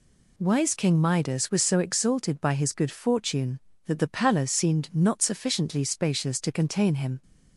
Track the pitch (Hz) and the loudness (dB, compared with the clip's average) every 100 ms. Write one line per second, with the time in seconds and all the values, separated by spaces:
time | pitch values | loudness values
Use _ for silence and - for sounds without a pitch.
0 | _ _ _ _ 180 247 320 - 190 165 | _ _ _ _ 0 2 0 0 2 4
1 | 165 175 147 131 - 185 - 180 180 - | 4 2 0 -2 -2 0 2 0 0 -2
2 | 226 254 - 147 147 139 147 - 147 - | 0 0 -2 -2 -2 0 -2 0 -2 0
3 | 240 240 - 139 127 131 - - - 156 | -2 0 -2 -4 -4 -6 -12 -16 -6 -2
4 | 156 - 247 185 135 - 170 156 147 160 | -2 0 2 2 0 0 2 2 0 2
5 | 190 - - 202 254 - 151 143 135 - | 2 2 -2 -2 -4 -2 -2 -2 -4 -2
6 | 165 139 139 131 - 160 156 190 202 139 | -2 0 -4 -4 -4 0 0 2 2 2
7 | 135 131 _ _ _ | -2 -6 _ _ _